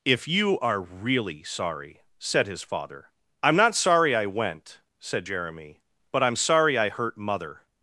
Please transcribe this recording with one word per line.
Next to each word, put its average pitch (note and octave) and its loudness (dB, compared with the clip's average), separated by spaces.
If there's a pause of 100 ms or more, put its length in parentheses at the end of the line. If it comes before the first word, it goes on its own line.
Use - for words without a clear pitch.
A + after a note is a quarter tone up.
"If B2 2
you G3 2
are A2 0
really F#2 -4
sorry" D2+ -8 (180)
said B2+ 0
his F#2 -10
father. D2 -8 (320)
"I'm D3+ 4
not G#3+ 6
sorry E3 4
I G#2+ 2
went," F#2+ -4 (180)
said G2+ -6
Jeremy, E2 -10 (320)
"but C3 2
I'm B2 2
sorry D#3 4
I G#2 2
hurt A2+ -6
Mother." G2 -6 (200)